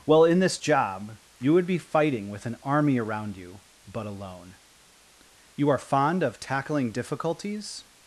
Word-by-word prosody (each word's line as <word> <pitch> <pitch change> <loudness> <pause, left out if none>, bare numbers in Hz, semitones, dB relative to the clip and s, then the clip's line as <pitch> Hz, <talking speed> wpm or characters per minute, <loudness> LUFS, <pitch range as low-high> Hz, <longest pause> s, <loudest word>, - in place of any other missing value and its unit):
Well, 155 +2 +8
in 165 +2 +6
this 185 -2 +2
job 105 -7 0 0.2
you 140 +5 +3
would 180 +1 +5
be 185 0 0
fighting 150 -10 0
with 100 0 -12
an 115 -1 -7
army 145 -2 +2
around 105 -3 -6
you, 90 +2 -17 0.3
but 115 +1 -8
alone. 95 -3 -14 1.0
You 145 +1 +1
are - - +4
fond 145 +5 +1
of - - -2
tackling 135 -3 -3
difficulties? 165 - -6
140 Hz, 155 wpm, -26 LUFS, 105-160 Hz, 1.0 s, Well